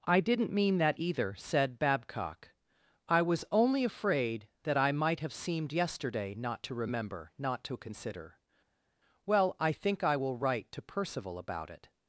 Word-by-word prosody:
"I 175 +1 +7
didn't 235 +2 +2
mean 200 -2 +3
that 155 -2 +4
either," 165 - -1
said 135 - +1
Babcock, 135 -4 -1 0.5
"I 165 0 +6
was 170 -1 +1
only 250 +5 +5
afraid 130 - 0 0.2
that 150 -2 0
I 135 +1 +5
might 155 +3 +1
have 155 -5 -5
seemed 160 +3 -3
yesterday 135 - -1
not 120 0 -5
to 130 - -6
remember, 110 -8 -4
not 130 -3 -3
to 125 - -5
consider; 110 -2 -10 0.9
well, 195 -3 +4
I 160 0 +3
think 200 +3 -1
I 150 - +4
will 135 -2 -2
write 130 -4 -1
to - - -9
Percival 100 - -5
about 90 - -7
it." - - -17
145 Hz, 165 wpm, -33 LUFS, 120-175 Hz, 0.9 s, I